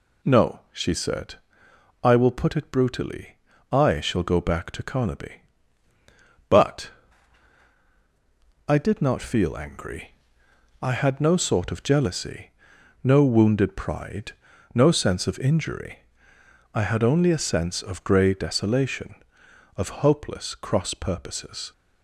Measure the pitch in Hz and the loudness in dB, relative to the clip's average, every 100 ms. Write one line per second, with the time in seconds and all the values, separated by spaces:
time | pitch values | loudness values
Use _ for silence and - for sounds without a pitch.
0 | _ _ - 123 82 - _ - - 85 | _ _ 2 4 4 -4 _ -8 -4 -4
1 | - - - - _ _ _ _ _ _ | -4 -6 -8 -20 _ _ _ _ _ _
2 | 127 120 123 - 160 156 - 131 127 - | 4 6 4 0 -4 -4 -4 0 0 -2
3 | - - - _ _ _ _ 131 147 76 | -8 -10 -16 _ _ _ _ 2 2 0
4 | - 90 87 87 - 82 - - - 131 | -2 -4 0 0 0 -4 -6 -12 -6 -4
5 | 110 69 - - _ _ _ _ _ _ | -4 -6 -14 -16 _ _ _ _ _ _
6 | _ _ _ _ _ 98 - - - _ | _ _ _ _ _ 4 4 -2 -18 _
7 | _ _ _ _ _ _ _ _ _ _ | _ _ _ _ _ _ _ _ _ _
8 | _ _ _ _ _ _ - 147 220 208 | _ _ _ _ _ _ 0 2 2 0
9 | 143 - - 117 82 58 73 71 - - | 0 -2 -2 0 0 -2 -12 -14 -12 -14
10 | - _ _ _ _ _ _ _ 131 123 | -16 _ _ _ _ _ _ _ -4 0
11 | 139 135 151 175 - 98 87 90 - 143 | -2 0 0 0 2 -2 -2 -8 0 0
12 | 113 - - - - _ _ _ _ _ | 0 -6 -10 -14 -20 _ _ _ _ _
13 | 123 143 139 113 107 104 95 - - 78 | 2 4 6 6 6 4 0 -2 -8 -8
14 | - 95 - - _ - _ 117 147 - | -10 -12 -14 -20 _ -20 _ 4 4 4
15 | 107 90 - - 131 160 - - 50 - | 0 0 -4 -2 0 0 -2 -10 -12 -16
16 | _ _ _ _ _ _ _ - 98 107 | _ _ _ _ _ _ _ -4 -2 2
17 | 113 160 175 160 - 85 85 - - 92 | 2 4 2 2 0 -2 -2 -6 -10 -10
18 | - 95 95 95 - - 98 127 131 - | 2 4 4 2 -4 -4 -2 -2 -2 -6
19 | - - _ _ - - _ - 98 - | -12 -18 _ _ -20 -20 _ -8 -8 0
20 | 147 147 - - - - - 104 - - | 2 2 -4 -12 -12 -14 -4 -2 -2 -8
21 | - 85 - - - - - _ _ _ | -6 -6 -8 -14 -12 -14 -16 _ _ _